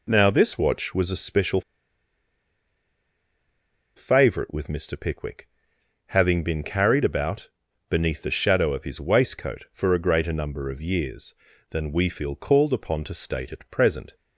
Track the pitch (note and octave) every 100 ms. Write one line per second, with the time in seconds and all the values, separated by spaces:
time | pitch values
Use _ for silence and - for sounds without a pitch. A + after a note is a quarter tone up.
0 | - A2 G2+ A#2 - - D2+ - - F#2+
1 | F2+ F#2 - G2+ F#2 F#2+ - _ _ _
2 | _ _ _ _ _ _ _ _ _ _
3 | _ _ _ _ _ _ _ _ _ -
4 | - C3 C3 E2 - D2+ D2 D2+ - -
5 | E2+ D2+ - - - _ _ _ _ _
6 | _ G2 F2+ F2 E2 D#2 D2 G2+ G2+ C#3
7 | G#2+ D2 D2+ G#2 - _ _ _ _ E2
8 | E2 D#2+ C#2 - G2+ F#2+ D#2+ C2+ - -
9 | D2 A2+ B2+ - C#2 G#1+ - - F#2+ F2+
10 | F2 E2 E2 D#2 D2+ C#2+ C#2 C2+ E2 F#2
11 | C2+ G#1+ - _ _ _ _ E2 D#2 D#2
12 | F2+ - C#2+ C#2+ - C#3 D3 C3 - D#2
13 | E2 E2+ - C2+ C2 - - - B2 C#2
14 | - _ _